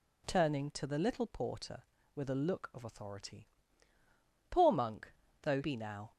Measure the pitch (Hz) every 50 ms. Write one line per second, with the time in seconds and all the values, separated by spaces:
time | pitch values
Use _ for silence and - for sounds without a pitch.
0 | _ _ _ _ _ - - 190 165 151 151 139 139 147 _ - - 139 143 147
1 | 175 240 - - 240 - - - 123 117 117 110 - - 113 120 - _ _ _
2 | _ _ _ 147 143 127 131 135 143 170 190 - - - - 123 120 110 - -
3 | 107 101 101 98 - - 107 104 104 _ _ _ _ _ _ _ _ _ _ _
4 | _ _ _ _ _ _ _ _ _ _ - 349 359 311 214 143 120 113 107 -
5 | - - - _ _ _ _ _ - 151 139 135 139 156 139 113 110 107 104 104
6 | 104 - _